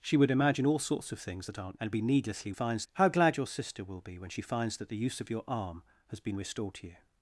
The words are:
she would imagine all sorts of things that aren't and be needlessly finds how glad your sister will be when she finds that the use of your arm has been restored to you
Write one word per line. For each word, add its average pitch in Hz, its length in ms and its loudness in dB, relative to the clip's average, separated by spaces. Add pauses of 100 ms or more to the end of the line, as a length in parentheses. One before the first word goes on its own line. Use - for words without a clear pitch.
she - 160 2
would 139 140 6
imagine 135 340 4
all 147 140 4
sorts - 320 -4
of 107 80 -8
things 92 280 -6
that - 120 -10
aren't 92 220 -10
and 110 120 -2
be 107 100 2
needlessly 110 500 2
finds 117 440 -2
how 190 140 6
glad 170 280 6
your 131 120 -2
sister - 360 -8
will 92 180 -10
be 90 160 -12
when 90 120 -8
she 101 120 -6
finds 117 360 -2
that 104 100 -10
the 110 80 -6
use 120 240 -2
of 117 100 -8
your 113 180 -2
arm 92 360 -4 (240)
has 107 120 -10
been 101 160 -4
restored 98 400 -6
to 95 120 -14
you 85 80 -18 (260)